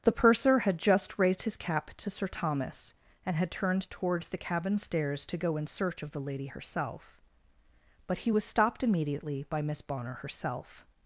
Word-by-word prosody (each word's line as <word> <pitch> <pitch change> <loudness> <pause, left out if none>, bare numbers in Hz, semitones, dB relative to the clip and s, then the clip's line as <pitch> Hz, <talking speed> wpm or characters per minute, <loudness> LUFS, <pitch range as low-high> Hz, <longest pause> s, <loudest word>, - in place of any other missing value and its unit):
The 230 - +7
purser 235 +4 +7
had 195 -7 +1
just 190 +2 +4
raised 185 -1 +4
his 225 - -2
cap 155 -3 -3
to 205 - -5
Sir 200 0 -3
Thomas, 150 -7 -3 0.3
and 185 -1 -2
had 170 +1 0
turned 190 0 0
towards 180 -2 -1
the 185 - -5
cabin 185 +4 -1
stairs 145 -7 -1
to 175 - -3
go 165 -2 0
in 150 0 -4
search 180 +1 -3
of 150 -1 -8
the 145 - -6
lady 135 0 -6
herself; 135 - -6 0.9
but 180 - -1
he 230 - +1
was 215 -1 +3
stopped 220 +3 +3
immediately 150 - 0
by 155 -2 -1
Miss 150 0 -3
Bonner 130 -3 -6
herself. - - -6
175 Hz, 185 wpm, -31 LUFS, 150-200 Hz, 0.9 s, The